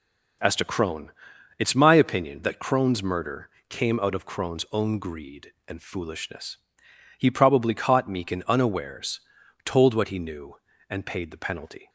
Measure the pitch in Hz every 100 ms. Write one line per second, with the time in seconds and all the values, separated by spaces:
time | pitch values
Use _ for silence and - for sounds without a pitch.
0 | _ _ _ _ 104 - 110 - 101 78
1 | 73 _ - - _ _ 110 131 151 160
2 | 139 95 76 71 98 95 - 131 131 113
3 | 98 87 76 71 - _ _ - 120 113
4 | 98 92 - - 87 82 - 107 107 107
5 | 92 80 69 71 - _ - 78 - 98
6 | 82 80 - - - - _ _ _ -
7 | - _ 131 - 135 135 113 107 - 127
8 | 113 92 87 90 - 123 123 90 69 67
9 | - - _ _ _ _ - 135 131 110
10 | 101 95 80 76 71 - _ _ _ 98
11 | - 95 82 - - 85 76 - -